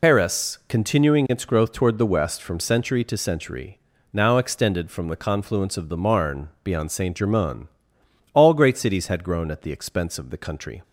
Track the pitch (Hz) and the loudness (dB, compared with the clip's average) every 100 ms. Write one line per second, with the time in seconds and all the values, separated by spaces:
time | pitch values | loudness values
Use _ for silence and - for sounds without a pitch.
0 | 165 127 87 - - - _ 117 107 147 | 6 4 2 -2 -6 -10 _ -2 2 4
1 | 147 151 131 123 - 113 110 - 123 110 | 4 4 2 -2 2 2 2 2 2 4
2 | 110 85 76 - - 85 - 117 117 123 | 2 2 0 -4 -8 -6 0 0 0 -2
3 | 113 110 - 82 - 64 67 - _ _ | -2 -4 -4 -4 -6 -12 -12 -18 _ _
4 | _ 104 107 123 127 - 110 87 82 - | _ 0 2 2 0 0 0 0 -4 -8
5 | 82 80 - 101 104 104 95 - 80 85 | -6 -4 -2 -4 -2 -2 -2 -6 -6 -4
6 | 101 110 78 69 76 _ 98 85 78 - | 0 0 0 -6 -12 _ -4 -4 -4 -4
7 | 92 85 101 110 82 57 - _ _ _ | -4 -2 0 0 0 -6 -14 _ _ _
8 | _ _ _ 143 160 151 135 123 117 95 | _ _ _ 6 6 6 4 4 -2 -2
9 | - 90 87 85 82 76 80 71 - 92 | -2 -4 -2 -4 -4 -6 -8 -10 -6 -4
10 | 85 - 65 78 - 76 - 55 _ | -4 -6 -10 -10 -10 -10 -10 -14 _